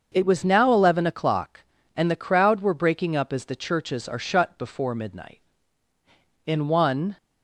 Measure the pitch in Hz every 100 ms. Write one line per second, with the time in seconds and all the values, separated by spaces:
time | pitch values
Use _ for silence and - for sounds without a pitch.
0 | _ 185 185 185 185 196 254 226 185 170
1 | 170 - 143 98 85 - _ _ _ -
2 | 170 165 - 185 196 214 202 147 165 160
3 | 170 151 135 135 - 131 - 165 - 127
4 | - 120 - 185 165 _ 123 - 131 117
5 | 107 92 - - _ _ _ _ _ _
6 | _ _ _ _ - 156 147 165 156 131
7 | 185 202 _ _